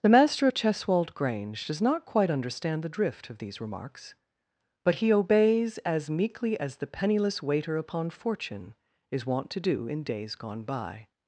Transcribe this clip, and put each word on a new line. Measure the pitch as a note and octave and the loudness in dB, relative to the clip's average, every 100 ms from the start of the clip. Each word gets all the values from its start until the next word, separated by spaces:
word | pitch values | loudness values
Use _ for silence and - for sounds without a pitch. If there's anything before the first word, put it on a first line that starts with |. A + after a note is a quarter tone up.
The | G#3+ | 8
master | A#3+ D4 - | 8 6 4
of | C4+ | 0
Cheswold | - A3 G#3 - F3+ E3+ | 2 -2 -2 0 0 0
Grange | - C3+ A2 G#2 G#2+ - | -2 -4 -2 -6 -8 -6
does | D#3 | 0
not | A3+ D#4+ | 0 0
quite | - A3 F#3 | 0 0 2
understand | C#3+ B2+ - E3 D#3+ | 0 -2 -4 -4 -4
the | D#3+ | -6
drift | F3+ F#3+ - - | -2 -4 -4 -16
of | A2 | -10
these | G#2 - | -10 -8
remarks, | A2 G2 A#2 - - - _ _ _ _ _ _ | -8 -8 -10 -14 -20 -20 _ _ _ _ _ _
but | F#3 E3 | 0 2
he | A3 | 4
obeys | G#3 F#3 G#3+ G#3+ A3+ A#3 - | 4 6 6 6 4 0 -4
as | F3 D#3+ D3 | -2 -2 0
meekly | D#3 A3 - A#3 - | 0 0 -2 -4 -2
as | C#3+ - | -4 -6
the | C#3+ | -10
penniless | - G3 G#3 G3+ - | -2 0 2 0 -2
waiter | C#3+ D3 D3+ D#3 | -2 0 0 -6
upon | D#3 E3 E3 | -4 -4 -6
fortune | - A#3 G#3+ - G2+ F2+ - _ _ _ | -4 -4 -4 -6 -10 -12 -18 _ _ _
is | C3+ A#2 | -6 -2
wont | B2+ - | -4 -4
to | F#3+ | -4
do | F3+ B2+ A#2 | -2 -2 -2
in | D3+ | -6
days | C#3+ A2 G#2+ - | -4 -6 -8 -10
gone | A2 A2 | -10 -8
by. | A2 C3+ F#2 G#2 A2 _ | -6 -6 -8 -12 -18 _